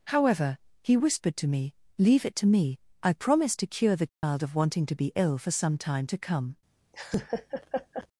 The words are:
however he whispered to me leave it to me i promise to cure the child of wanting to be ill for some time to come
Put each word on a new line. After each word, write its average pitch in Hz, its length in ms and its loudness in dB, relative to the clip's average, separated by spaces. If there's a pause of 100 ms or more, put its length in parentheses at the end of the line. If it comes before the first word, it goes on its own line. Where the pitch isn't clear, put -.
however 196 520 2 (260)
he 247 140 4
whispered 240 420 0
to 147 100 -2
me 139 260 -2 (240)
leave 240 260 4
it - 120 -6
to 202 100 0
me 180 340 4 (240)
i 180 80 4
promise 285 460 2
to 190 80 -4
cure 208 300 0
the 165 100 -2
child 143 360 -4
of 147 140 -6
wanting 156 300 0
to 147 100 -4
be 139 200 -2
ill 160 220 0
for 170 140 -4
some 156 260 -2
time 135 300 -4
to 185 100 -4
come 139 380 -4 (1600)